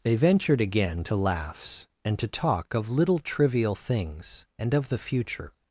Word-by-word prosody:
They 115 -1 +3
ventured 165 - +5
again 95 -5 0
to 110 - -1
laughs, 90 -7 -3 0.2
and 105 -1 -1
to 115 - -1
talk 90 -2 -1
of 110 0 -1
little 170 +6 +4
trivial 125 -8 +2
things, 90 -8 -5
and 120 +6 0
of 140 -3 +1
the 125 - -1
future. 125 +2 -4
115 Hz, 170 wpm, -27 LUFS, 95-130 Hz, 0.2 s, ventured